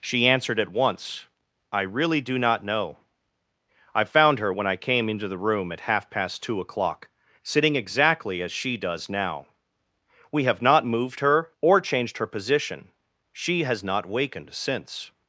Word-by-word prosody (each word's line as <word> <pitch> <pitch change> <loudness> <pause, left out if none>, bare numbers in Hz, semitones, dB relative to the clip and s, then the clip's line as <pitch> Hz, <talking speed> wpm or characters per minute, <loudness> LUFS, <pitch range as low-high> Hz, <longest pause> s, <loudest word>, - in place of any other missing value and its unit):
She 125 0 +3
answered 130 0 +3
at - - 0
once: - - -2 0.4
"I 100 - 0
really 150 - 0
do 130 -1 -3
not 115 -4 +2
know. 105 +1 -3 1.0
I - - +3
found 155 -3 +5
her 105 - -1
when 100 +2 -3
I 95 -1 +1
came 120 +2 +1
into 105 -1 -4
the 95 -1 -7
room 100 -2 -1
at 85 - -10
half - - 0
past - - -4
two - - -4
o'clock, - - -4 0.3
sitting 150 0 +3
exactly 125 - +2
as 90 - -5
she 130 -2 -3
does 85 -5 -6
now. 100 -3 -4 0.9
We 150 -2 +1
have 125 - +1
not 135 +3 +6
moved 120 +1 -3
her, 150 +4 +3
or 190 +5 +7
changed 125 -10 -2
her 110 - -2
position. 130 +9 -2 0.4
She 170 -1 -1
has 110 -8 -2
not 95 -2 -2
wakened 125 +8 -4
since. - - -6
120 Hz, 170 wpm, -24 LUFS, 100-145 Hz, 1.0 s, or